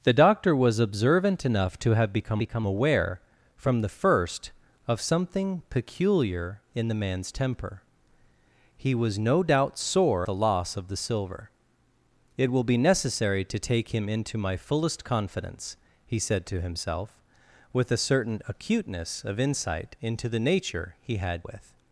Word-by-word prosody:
The 125 Hz, -, +6 dB
doctor 180 Hz, +3 st, +7 dB
was 120 Hz, -4 st, +4 dB
observant 145 Hz, -, +3 dB
enough 95 Hz, -7 st, +1 dB
to 115 Hz, -, +2 dB
have 110 Hz, -2 st, +3 dB
become 110 Hz, +1 st, -2 dB
become 115 Hz, 0 st, -2 dB
aware 100 Hz, -, +2 dB, 0.4 s
from 125 Hz, -4 st, +1 dB
the 105 Hz, -, -2 dB
first -, -, +1 dB, 0.4 s
of 115 Hz, -4 st, 0 dB
something 180 Hz, +1 st, -1 dB
peculiar 110 Hz, -, 0 dB
in 115 Hz, -1 st, -2 dB
the 110 Hz, -, -1 dB
man's 95 Hz, -3 st, -3 dB
temper. 125 Hz, -7 st, -5 dB, 1.0 s
He 135 Hz, -1 st, 0 dB
was 115 Hz, -4 st, 0 dB
no 130 Hz, -, +3 dB
doubt 140 Hz, -5 st, +3 dB
sore 160 Hz, -, +2 dB
the 100 Hz, -, -3 dB
loss 95 Hz, -3 st, +1 dB
of 95 Hz, -3 st, -8 dB
the 100 Hz, -, -7 dB
silver. 100 Hz, 0 st, -4 dB, 0.9 s
"It 130 Hz, -1 st, +2 dB
will 130 Hz, -1 st, +2 dB
be 120 Hz, 0 st, +3 dB
necessary 120 Hz, -, +3 dB
to -, -, -4 dB
take 115 Hz, 0 st, -1 dB
him 110 Hz, -3 st, -3 dB
into 110 Hz, +1 st, -4 dB
my 95 Hz, -3 st, -2 dB
fullest 150 Hz, -, -2 dB
confidence," 110 Hz, -6 st, -5 dB, 0.3 s
he 115 Hz, -, -3 dB
said 100 Hz, -6 st, 0 dB
to 95 Hz, -3 st, -4 dB
himself, 85 Hz, -1 st, -6 dB, 0.6 s
with 125 Hz, -1 st, +1 dB
a 120 Hz, -, +2 dB
certain 115 Hz, -6 st, +1 dB
acuteness 110 Hz, -, -3 dB
of 100 Hz, +4 st, -5 dB
insight 140 Hz, +1 st, -2 dB
into 115 Hz, +1 st, -4 dB
the 115 Hz, -1 st, -2 dB
nature 100 Hz, -, 0 dB
he 120 Hz, -3 st, -4 dB
had 90 Hz, -3 st, -4 dB
with. 60 Hz, -, -16 dB
115 Hz, 155 wpm, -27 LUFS, 100-135 Hz, 1.0 s, doctor